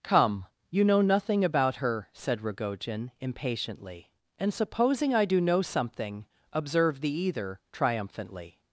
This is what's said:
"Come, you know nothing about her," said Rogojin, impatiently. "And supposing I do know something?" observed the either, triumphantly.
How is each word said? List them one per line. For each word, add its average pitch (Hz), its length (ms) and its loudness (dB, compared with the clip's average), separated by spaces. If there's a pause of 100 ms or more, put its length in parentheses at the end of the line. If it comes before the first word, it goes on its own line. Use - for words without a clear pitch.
"Come, 110 420 4 (240)
you 196 140 2
know 202 180 6
nothing 202 420 2
about 143 340 2
her," 117 360 -2
said 120 280 -4
Rogojin, 107 760 -6
impatiently. 110 920 -8 (260)
"And 202 160 -2
supposing 254 600 0
I 214 120 2
do 185 140 2
know 175 220 2
something?" 107 640 -6 (280)
observed 151 480 0
the 147 100 -2
either, 143 500 -4 (120)
triumphantly. 101 880 -4 (120)